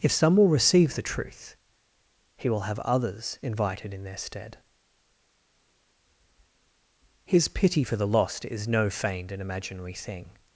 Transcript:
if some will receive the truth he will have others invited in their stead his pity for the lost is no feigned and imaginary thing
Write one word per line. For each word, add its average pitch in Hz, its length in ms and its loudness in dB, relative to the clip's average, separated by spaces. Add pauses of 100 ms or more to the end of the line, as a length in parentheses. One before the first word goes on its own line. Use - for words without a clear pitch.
if 147 100 2
some 165 260 4
will 202 100 8
receive 160 480 6
the - 80 -4
truth - 540 -10 (800)
he - 120 -2
will 107 120 0
have 104 200 -4
others 113 640 -2
invited 101 500 -4
in 98 120 -10
their 95 120 -10
stead - 420 -12 (2750)
his - 240 4
pity 170 340 2
for 117 160 -2
the 101 100 0
lost 104 380 0
is 107 240 -8
no 110 220 2
feigned 92 420 -6
and 98 100 -8
imaginary 92 520 -8
thing 92 420 -12 (180)